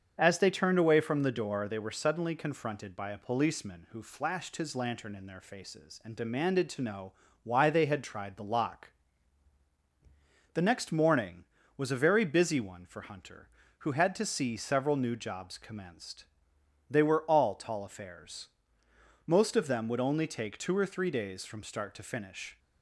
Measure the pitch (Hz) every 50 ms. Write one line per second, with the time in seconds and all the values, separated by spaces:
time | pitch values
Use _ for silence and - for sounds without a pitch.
0 | _ _ _ - 160 170 170 - 202 190 180 - 190 185 185 180 170 160 156 156
1 | - - 156 147 139 135 117 123 110 104 104 101 104 98 110 110 104 107 - -
2 | - 156 156 170 170 165 165 151 - 151 131 - - 117 107 101 107 101 87 -
3 | 101 101 104 98 _ - 123 131 147 160 156 - - 101 90 85 85 _ - 113
4 | 107 - - - 139 160 180 175 - - - - 165 147 - 127 123 120 117 -
5 | - 110 101 98 95 98 95 92 - - 101 98 92 - - - 71 78 - -
6 | _ 113 113 104 120 113 117 131 160 185 190 185 175 147 - - 131 113 101 98
7 | 95 95 _ _ _ _ _ _ _ 110 120 127 151 156 151 165 156 139 147 147
8 | 120 - - 107 101 101 95 - 104 101 113 117 110 92 90 _ - - _ _
9 | _ _ _ _ _ _ _ _ _ _ _ _ _ _ _ _ _ _ _ _
10 | _ - _ _ _ _ _ _ _ _ _ 160 175 202 247 240 - - - 156
11 | 156 160 160 131 104 90 87 87 - _ _ _ _ _ _ - 135 123 139 120
12 | 139 165 196 226 226 156 131 170 175 160 160 135 107 95 90 87 92 _ - 107
13 | - - 104 95 - - 95 - - _ _ _ _ _ _ _ - 156 131 143
14 | 175 196 190 - - - - - 139 123 113 104 - - 143 135 131 147 147 139
15 | 123 117 120 110 - 110 95 92 95 90 - - - - 107 104 95 90 82 82
16 | - - - - - _ _ _ _ _ _ _ _ _ _ _ _ _ 123 151
17 | 151 151 156 156 - - 160 151 131 107 98 - - - 113 104 101 98 - -
18 | 104 90 87 82 80 - - - - _ _ _ _ _ _ _ _ _ _ _
19 | _ _ _ _ _ - 165 196 220 220 - - - 135 127 117 110 113 120 120
20 | 127 135 147 156 160 151 - - 110 104 - - - - 180 202 196 185 - 185
21 | 185 180 139 120 104 98 95 95 - - - 107 95 - - 113 104 95 _ -
22 | 101 - - 120 101 95 95 - - - - _ _ _ _ _